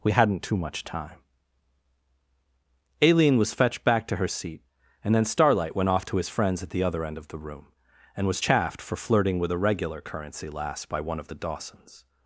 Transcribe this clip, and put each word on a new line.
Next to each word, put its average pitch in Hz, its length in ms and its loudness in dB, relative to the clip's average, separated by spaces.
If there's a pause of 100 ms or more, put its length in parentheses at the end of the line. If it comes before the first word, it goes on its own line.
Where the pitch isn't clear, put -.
We 107 80 2
hadn't 104 320 2
too 107 140 -2
much 85 260 -6
time. - 360 -10 (1800)
Aileen 156 340 6
was 107 160 2
fetched - 300 0
back 113 240 2
to 95 100 -2
her 92 100 0
seat, 80 340 -8 (420)
and 107 120 2
then 110 100 4
Starlight 110 500 2
went 95 140 2
off 92 160 2
to - 120 -2
his 87 120 -2
friends 95 320 0
at 92 80 -10
the 90 140 -2
other 85 200 0
end 78 140 -8
of 78 120 -16
the 78 100 -12
room, 73 280 -12 (480)
and 98 120 0
was 92 140 0
chaffed 92 420 2
for - 160 -8
flirting 98 420 2
with 87 140 0
a 87 40 -2
regular 87 440 -2
currency 76 480 -12
lass 76 360 -8
by 76 160 -6
one 78 200 -6
of 76 80 -16
the - 80 -12
Dawsons. - 720 -12 (180)